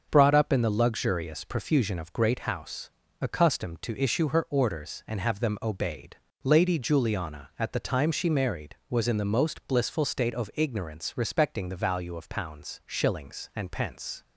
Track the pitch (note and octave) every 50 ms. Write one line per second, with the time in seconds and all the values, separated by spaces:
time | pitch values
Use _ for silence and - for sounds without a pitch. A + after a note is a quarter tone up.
0 | _ _ - D3 C#3 C#3+ C#3+ D3 D3 _ C#3 B2+ A#2 A2 G#2 G#2+ A#2 A#2+ A2 -
1 | - A#2 F#2 E2+ E2 D#2+ - - - _ - A#2+ - - D#3+ C#3 G#2+ F#2+ F#2+ E2+
2 | E2 - _ - A2+ A2 B2+ - - - G2 D#2+ - - - - - - _ _
3 | _ _ _ _ C3+ - - - F3 D#3+ - - - F2 E2+ - - - G#2+ -
4 | C3+ B2+ - - D#3+ C#3 B2+ E3 - _ D3 C#3 C3 G#2+ F2+ D2+ D2+ - - -
5 | _ - A2 G2+ F2+ A#2 G#2+ G2+ A#2+ G#2+ G#2 - - A2+ G2+ - G2+ E2+ D2+ C2
6 | C#2+ - - _ _ _ _ _ _ B2+ D3 D#3+ F3+ E3+ F3 D3 A#2+ - D3+ C#3
7 | B2 A2+ G#2+ F#2+ F2 D#2+ D2+ D2 C#2+ - _ - A2+ - - A#2+ - - C3+ B2+
8 | C#3+ E3 D#3 - - E3+ D#3 C#3 C3+ B2 F#2 D#2 D2+ D2 - _ _ _ A#2+ A#2+
9 | G#2+ A#2+ A2+ G#2 G#2 G2+ G#2 A#2 D3+ D#3+ - - _ - C3+ B2 A#2 - - -
10 | D3 - - - B2 A#2 A#2 A#2+ A2 - _ - D#3 D3 A#2+ G#2 F2 D#2+ D2+ D2+
11 | - - - B2+ A#2 - - - D3+ - _ G#2 F#2 F2+ F#2 F2 G#2 F#2+ F#2 F#2
12 | F2+ F2 E2+ E2 - - - G#2+ F2+ D#2+ D2+ D2 D2 - - - _ - - -
13 | - B2+ F#2+ D#2+ D2 - - - - - _ A2 G2 F2 - - B2 E2+ C#2 -
14 | - - - - _ _ _